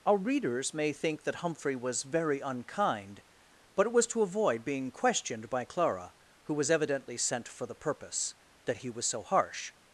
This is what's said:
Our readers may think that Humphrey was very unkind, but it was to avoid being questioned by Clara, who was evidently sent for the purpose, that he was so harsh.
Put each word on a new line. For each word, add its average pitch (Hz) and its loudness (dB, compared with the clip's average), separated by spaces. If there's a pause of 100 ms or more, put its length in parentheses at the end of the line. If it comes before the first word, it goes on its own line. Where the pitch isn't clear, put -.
Our 202 6
readers 185 0
may 151 0
think 156 -2
that 139 -2
Humphrey 151 -2
was 123 -2
very 147 0
unkind, 123 -2 (540)
but 202 6
it 233 -2
was 233 6
to 226 0
avoid 175 2
being 135 -2
questioned 120 0
by 127 -2
Clara, 117 0 (300)
who 156 -2
was 147 2
evidently 143 2
sent 120 -2
for - -8
the 113 -12
purpose, - -4 (300)
that 120 0
he 127 -6
was 113 -6
so 113 -2
harsh. - 2 (200)